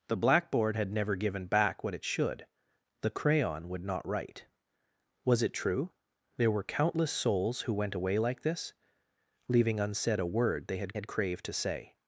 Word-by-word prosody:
The -, -, 0 dB
blackboard 110 Hz, -1 st, +4 dB
had 105 Hz, -3 st, -1 dB
never 105 Hz, -1 st, 0 dB
given 100 Hz, -1 st, -2 dB
back 105 Hz, +2 st, +3 dB
what -, -, -2 dB
it -, -, -8 dB
should; -, -, -1 dB, 0.6 s
the 110 Hz, -, +1 dB
crayon 110 Hz, -, +1 dB
would 90 Hz, -1 st, -6 dB
not 95 Hz, -1 st, -4 dB
write. -, -, -5 dB, 0.8 s
Was 120 Hz, -2 st, +4 dB
it -, -, 0 dB
true -, -, -1 dB, 0.5 s
there 115 Hz, -2 st, +4 dB
were 105 Hz, -2 st, -1 dB
countless 160 Hz, -, +1 dB
souls 105 Hz, +6 st, +1 dB
who 115 Hz, -, -2 dB
went 105 Hz, -1 st, -2 dB
away 95 Hz, +2 st, 0 dB
like 120 Hz, +3 st, 0 dB
this 165 Hz, +2 st, -2 dB, 0.7 s
leaving 120 Hz, -3 st, +4 dB
unsaid 105 Hz, +1 st, 0 dB
a 95 Hz, -, 0 dB
word 115 Hz, +7 st, 0 dB
they 95 Hz, -, -3 dB
had 95 Hz, +1 st, -6 dB
had 105 Hz, -1 st, -6 dB
craved 95 Hz, -5 st, -2 dB
to -, -, -6 dB
say? -, -, -3 dB
105 Hz, 180 wpm, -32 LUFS, 95-120 Hz, 0.8 s, blackboard